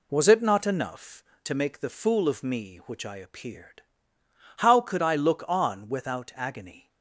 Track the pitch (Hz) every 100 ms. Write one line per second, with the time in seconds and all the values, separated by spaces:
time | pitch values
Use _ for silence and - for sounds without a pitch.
0 | _ 143 156 220 233 208 202 185 101 -
1 | - - _ _ - 139 143 - 131 -
2 | 220 226 160 127 131 123 98 87 - 113
3 | 107 101 92 - 123 90 - - _ _
4 | _ _ _ _ - - 233 247 240 180
5 | 165 151 151 156 - 185 143 98 107 131
6 | 131 127 120 131 127 127 92 - _ _